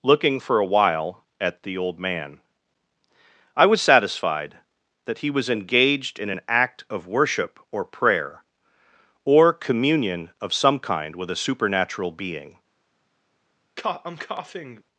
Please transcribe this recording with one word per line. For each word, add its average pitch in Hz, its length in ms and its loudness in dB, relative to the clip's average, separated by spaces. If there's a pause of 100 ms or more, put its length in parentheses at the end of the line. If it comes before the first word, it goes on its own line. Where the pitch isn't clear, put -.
Looking 139 360 4
for - 180 0
a 101 80 2
while 90 560 2 (180)
at 90 220 -4
the 95 160 -8
old 90 220 -4
man, 85 400 -8 (1160)
I 165 120 6
was 214 160 2
satisfied 90 720 2 (500)
that 113 140 -6
he 147 100 -4
was 135 180 -2
engaged 123 720 0
in 101 140 -6
an 95 180 -6
act 123 420 -2
of 90 200 -8
worship 110 500 -2 (140)
or 101 120 -6
prayer, 80 580 -2 (840)
or 156 280 6
communion 117 800 -2 (100)
of 101 140 -6
some 139 240 2
kind 78 380 -6
with 90 140 -8
a 90 60 -4
supernatural 98 760 -2
being. 80 460 -12 (2500)